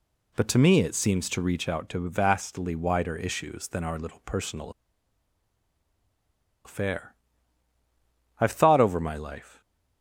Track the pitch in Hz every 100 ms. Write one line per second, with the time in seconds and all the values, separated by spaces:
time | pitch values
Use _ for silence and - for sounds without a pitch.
0 | _ _ _ - - 120 156 185 85 -
1 | 107 95 - - 90 87 - 80 95 92
2 | 87 90 98 98 - - 90 82 87 90
3 | 87 80 90 - - - - 92 82 80
4 | 80 - - 98 - 78 73 - _ _
5 | _ _ _ _ _ _ _ _ _ _
6 | _ _ _ _ _ _ - - 98 87
7 | - _ _ _ _ _ _ _ _ _
8 | _ _ _ _ 117 - 160 151 110 90
9 | 80 76 73 71 - - _ _ _ _